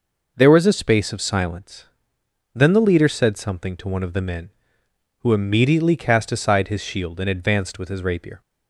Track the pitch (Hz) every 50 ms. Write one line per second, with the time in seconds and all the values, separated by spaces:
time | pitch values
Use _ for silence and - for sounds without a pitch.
0 | _ _ _ _ _ _ _ - 127 143 156 170 165 208 196 - - - 113 107
1 | 98 - - 101 - - - 98 90 85 85 87 101 - - - - _ _ _
2 | _ _ _ _ _ _ _ _ _ _ _ 113 135 156 190 220 226 208 180 156
3 | 151 143 - - 127 113 104 - - 107 95 90 - 95 92 - - 101 95 92
4 | 92 90 85 98 92 90 87 82 85 98 _ _ _ _ _ _ _ _ _ _
5 | _ _ _ _ - 123 110 101 101 101 101 113 127 135 160 160 165 165 170 -
6 | - - 117 113 - - 120 - - - 101 98 98 - 107 98 - - - 98
7 | 90 82 85 90 95 98 95 87 90 110 104 101 95 - - - 92 85 98 95
8 | 90 92 87 85 - - - - _ _ _ _ _